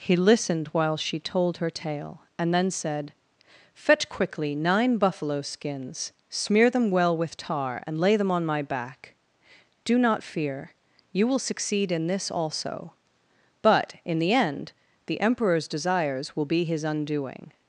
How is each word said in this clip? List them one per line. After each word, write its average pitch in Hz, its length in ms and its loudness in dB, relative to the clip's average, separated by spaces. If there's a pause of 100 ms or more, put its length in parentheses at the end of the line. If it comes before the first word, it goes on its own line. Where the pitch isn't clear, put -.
He 185 140 4
listened 180 560 4
while 156 260 0
she - 220 -6
told 175 380 0
her 165 120 -2
tale, 156 540 -8 (160)
and 170 120 0
then 180 200 2
said: 151 420 -6 (640)
'Fetch - 340 2
quickly 156 460 -2
nine 202 420 2
buffalo 156 460 0
skins; 143 680 -8 (160)
smear 220 440 4
them 247 180 2
well 175 260 4
with 160 220 -4
tar, 135 480 -4
and 156 160 -4
lay 196 140 4
them 202 160 2
on 175 120 0
my 151 200 0
back. 131 500 -8 (720)
Do 240 140 4
not 233 240 2
fear; 147 480 -6 (400)
you 202 160 2
will 262 100 2
succeed 202 540 -2
in 160 160 0
this 190 240 -4
also; - 600 -6 (680)
but, 196 320 4 (100)
in 165 140 -2
the 165 160 2
end, 190 400 0 (320)
the - 160 -4
emperor's 196 460 2
desires 151 680 -2
will 151 120 -2
be 165 180 0
his 160 220 -2
undoing. 147 680 -4 (160)